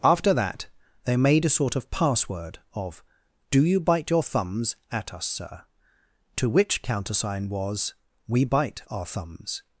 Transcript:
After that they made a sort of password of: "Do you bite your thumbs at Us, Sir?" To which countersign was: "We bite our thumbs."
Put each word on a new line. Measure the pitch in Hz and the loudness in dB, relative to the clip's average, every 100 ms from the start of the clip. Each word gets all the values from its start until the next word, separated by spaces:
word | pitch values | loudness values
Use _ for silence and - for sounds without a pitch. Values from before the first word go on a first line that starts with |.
After | 131 170 202 | 4 4 4
that | 143 98 - - - _ _ | 2 0 -4 -14 -16 _ _
they | - 123 | 0 4
made | 135 156 | 6 6
a | 156 | 4
sort | - 135 | 2 0
of | 135 - | -2 -6
password | - 156 120 - 87 82 - _ | 0 2 2 -2 -6 -8 -14 _
of: | 107 92 - _ _ _ _ _ | -8 -8 -10 _ _ _ _ _
"Do | 135 | 2
you | 160 190 | 4 2
bite | 165 170 - | 2 0 2
your | 165 | 0
thumbs | 147 120 92 104 117 - _ | 2 -2 -2 -4 -4 -8 _
at | 113 - | -6 -6
Us, | 82 | -10
Sir?" | - - 87 - _ _ _ _ _ _ _ - | -8 -8 -10 -14 _ _ _ _ _ _ _ -4
To | 123 | 2
which | 139 208 - | 2 2 -2
countersign | - 104 98 110 107 98 98 | -2 -4 -2 -4 -2 -4 -4
was: | 101 98 104 - - _ _ - | -4 -4 -4 -8 -10 _ _ -2
"We | 120 | 0
bite | 131 139 139 - - | 2 2 0 -6 -8
our | 101 | -8
thumbs." | 87 107 82 82 - - _ _ | -6 -8 -10 -12 -10 -12 _ _